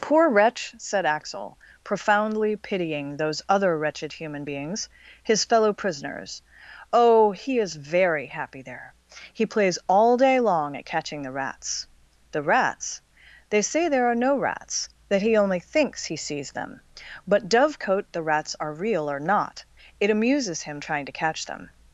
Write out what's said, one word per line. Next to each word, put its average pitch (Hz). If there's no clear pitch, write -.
"Poor 320
wretch," 220
said 190
Axel, 151
profoundly 214
pitying 151
those 156
other 196
wretched 151
human 147
beings, 147
his -
fellow 220
prisoners. -
"Oh, 226
he 247
is 180
very 156
happy 139
there. 123
He 220
plays 196
all 220
day 262
long 160
at -
catching 156
the 131
rats." -
"The 151
rats?" 180
"They 208
say 320
there 254
are 240
no 277
rats -
that 196
he 220
only 196
thinks -
he 165
sees -
them. -
But 196
dovecote 226
the 170
rats 156
are 156
real 160
or 139
not 165
it 202
amuses 220
him 147
trying 143
to -
catch 160
them. 73